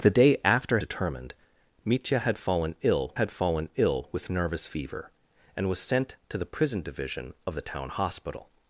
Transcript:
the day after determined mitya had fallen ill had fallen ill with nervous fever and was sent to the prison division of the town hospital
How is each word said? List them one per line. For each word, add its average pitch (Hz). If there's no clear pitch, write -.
the 107
day 127
after 117
determined 69
mitya 123
had 110
fallen 82
ill 80
had 113
fallen 82
ill 80
with -
nervous 87
fever -
and 95
was 92
sent -
to -
the 87
prison 131
division 67
of 85
the 73
town 67
hospital -